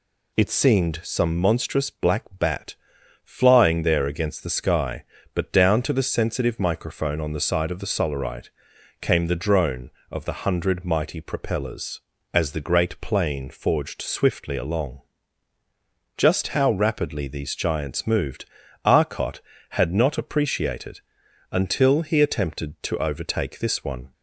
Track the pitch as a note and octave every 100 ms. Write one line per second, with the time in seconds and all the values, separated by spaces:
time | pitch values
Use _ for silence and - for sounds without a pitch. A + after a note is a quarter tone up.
0 | _ _ _ - G#2+ - C3+ G#2 E2+ E2
1 | - - E2 E2+ F#2+ A#2+ - C3+ C#3 _
2 | F2 G#2 - - E2 D2 - - _ _
3 | _ _ _ - B2+ B2+ F2+ E2 D#2+ D2+
4 | C#2 D#2 D#2 - G#2 - - E2+ C2 A#1
5 | _ - _ - - F#2+ F#2 A2+ B2 C3+
6 | B2+ - A2 - A#2+ A2 F2+ E2 D#2 -
7 | D2+ D2+ D2+ D2+ - E2 D#2+ F2+ G2 -
8 | E2 C#2+ B1 A#1+ - _ _ _ - _
9 | - F2 E2+ F2 G2+ G2 D#2+ B1+ B1 _
10 | _ D2+ - C#2+ G2+ F2+ F#2 F2+ F2+ D#2+
11 | D2+ D#2+ - - - E2+ C2+ A1+ - -
12 | _ _ _ F2 D2+ D#2+ D2 F2 F2+ -
13 | - G2+ E2 C#2 C2+ - F#2+ D#2 C#2 -
14 | - - C3+ - - C#2 C2+ E2 C#2+ C2
15 | _ _ _ _ _ _ _ _ _ _
16 | _ - C#3+ F3+ - D#3 C#3 G2 G#2+ -
17 | D#2+ D2+ C#2 C#2+ C#2 - F2 D#2 C#2+ -
18 | - A2 D2 - - - - _ G#2+ C3
19 | D#3+ - B1 - _ - _ - F2 F#2+
20 | C3 - - D3+ D3 - D2 A#1+ A1 -
21 | _ _ _ _ _ F#2+ F#2 - C3 C#3+
22 | D#3+ D3+ D3 - F2 - D#2 - - -
23 | D#2 D2+ E2 - C#2 - - - D2+ B1+
24 | C2 _